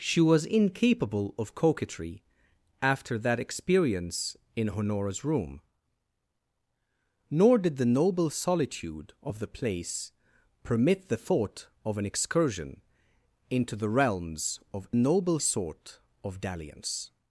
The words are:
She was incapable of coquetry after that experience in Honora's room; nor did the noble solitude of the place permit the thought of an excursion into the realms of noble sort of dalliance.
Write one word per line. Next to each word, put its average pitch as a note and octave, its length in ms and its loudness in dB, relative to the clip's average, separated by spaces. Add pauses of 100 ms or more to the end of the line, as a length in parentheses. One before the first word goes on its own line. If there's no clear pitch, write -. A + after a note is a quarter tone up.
She - 160 2
was D#3+ 260 6
incapable F#3+ 920 2
of - 160 -6
coquetry G#2+ 680 -2 (580)
after C3+ 380 0
that A#2 200 2
experience A#2 960 -2 (200)
in A2+ 120 0
Honora's G2+ 560 -2
room; F2+ 380 -2 (1700)
nor G#3+ 300 6
did F3 180 0
the B2+ 80 2
noble E3 460 4
solitude G2+ 920 -4
of G#2+ 160 -8
the G#2+ 100 -6
place - 640 -6 (520)
permit C3+ 440 2
the A2+ 100 -2
thought - 500 -2 (180)
of G#2 140 -2
an G2+ 80 -2
excursion F#2+ 760 -2 (680)
into B2+ 240 -2
the G#2 140 -2
realms F#2+ 680 0 (140)
of G2 220 -10
noble D#3+ 460 2
sort - 600 -6 (220)
of F#2+ 180 -8
dalliance. E2+ 720 -8 (200)